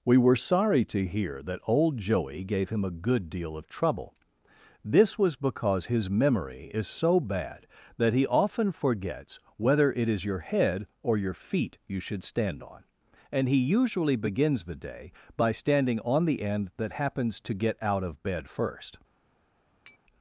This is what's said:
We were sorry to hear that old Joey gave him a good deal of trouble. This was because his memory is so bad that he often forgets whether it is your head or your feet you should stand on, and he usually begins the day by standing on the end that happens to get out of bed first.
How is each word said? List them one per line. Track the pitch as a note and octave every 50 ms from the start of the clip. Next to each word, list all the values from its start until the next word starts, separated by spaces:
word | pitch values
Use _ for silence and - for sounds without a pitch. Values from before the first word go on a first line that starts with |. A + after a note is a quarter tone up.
| _
We | B2 B2
were | C3 A#2+ B2 -
sorry | - - - F#3 F3+ G#3+ A3 F#3 C3+ G#2+
to | - - G2+ F#2+
hear | F2 F2 G#2+ G2+ D#2 C#2 C2+ D2
that | F2 F2+ - -
old | - A2 C#3 E3 E3 C#3+ A#2
Joey | F#2 F#2+ A2 F#2 D2 C2+ C#2+ E2 F#2+
gave | F#2+ G#2 F#2+ G2 -
him | A2 G#2+ G2
a | F#2+ F2
good | E2 E2+ A#2 B2+ A#2 F#2 D#2+
deal | F2+ F2+ E2+ D#2+ D#2
of | D#2 - _
trouble. | - - E3 D#3+ C3 E2+ B1 - _ _ _ _ _ _ _ _ _ _ - - - _
This | - G#2+ A2 F3 A3 G#3 - -
was | G3+ F3 C#3
because | _ C3+ C3+ - - - G#2 F#2+ F#2 -
his | - A#2+ A#2 G#2 F#2
memory | G2 G#2+ C3+ D3 B2 F#2+ D2 C2 B1 C2 D#2+ -
is | - A2 G#2 -
so | - - D#3+ E3 F3+ F#3
bad | C#3+ G2 G2+ F#2 D#2 - - - - _ - - - - - -
that | A2+ A2+ G#2+
he | B2+ C3+
often | - B2 C#3+ F#3+ G#3 - - A3 G3+
forgets | E3+ - - C3+ A#2+ G2+ F#2+ F2+ C#2 B1+ C#2 - - - _ _ _ -
whether | G#2 B2 D3 D3 D3 C#3
it | - A#2+ A#2 A2
is | G#2+ F#2+ F2
your | G#2 F#2+ F2+
head | - - G#3 G#3 D3+ G2 F2 G2 G#2+ _ _ _
or | - B2+ A2+ G#2+
your | G2 F#2 F#2
feet | - - - - F#3 F3 C3 - _ _
you | - G2 F#2+
should | - - G#2+ F#2+ -
stand | - - A#2+ A2 G2 D#2+ C2
on, | - - - - - _ _ _ _ _ _ - - _
and | - C3+ C3+
he | B2+ C#3
usually | C3+ B2 C3+ F#3 A#3+ C4 A#3 - F#3 E3 D3 C3+
begins | A2 G#2 G#2+ G2 A2+ C#3+ D#3 C#3+ A2+ E2
the | F2 D#2+
day | C#2+ D2+ C#2+ A#1+ A#1+ C2 E2+ - - - - -
by | - A#2 A2+
standing | A2 - - D3 C#3+ C#3+ C3+ B2+ A#2 A2
on | - A#2+ B2+ D#3 F3
the | E3 C3+ - G#2
end | G2+ G#2 G#2 G2+ F2+ _
that | - A2 G2+
happens | - - D3 C#3 _ C#3 B2 A#2 G#2 -
to | _ - A2+
get | F#2 A2+ A2 G#2 _
out | A2 G#2 G2+ G2 F#2
of | F2 D#2 -
bed | _ G2+ F#2 E2 C#2+
first. | - - - A#2 F#2 - - - - - - _ _ _ _ _ _ _ _ _ _ _ _ _ _ _ _ _ - - _ _ _ _ _